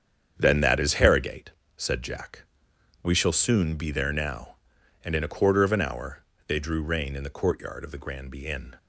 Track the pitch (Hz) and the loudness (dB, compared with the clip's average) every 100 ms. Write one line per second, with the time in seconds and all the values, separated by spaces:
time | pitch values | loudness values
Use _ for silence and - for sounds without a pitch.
0 | _ _ _ - 71 73 69 65 71 - | _ _ _ 2 4 4 4 2 0 4
1 | 113 71 - - - _ _ - - 64 | 4 4 -2 -12 -18 _ _ -10 -6 -4
2 | - 62 - - _ _ _ _ _ _ | -6 -10 -12 -18 _ _ _ _ _ _
3 | 87 87 92 - - 113 82 78 76 71 | 0 2 2 2 2 2 2 -2 -4 -2
4 | 69 73 73 58 - - _ _ _ _ | -2 -2 -4 -6 -12 -20 _ _ _ _
5 | 87 80 80 - 98 98 98 104 71 60 | -4 -2 -2 2 4 6 4 2 0 -4
6 | 67 - _ _ - 78 76 80 78 82 | -10 -12 _ _ -4 -4 0 -2 0 -2
7 | 69 69 69 - 92 - - 62 71 71 | -4 -6 -8 0 0 0 -6 -10 -10 -10
8 | - 67 67 65 73 69 62 - | -10 -10 -10 -10 -8 -8 -10 -18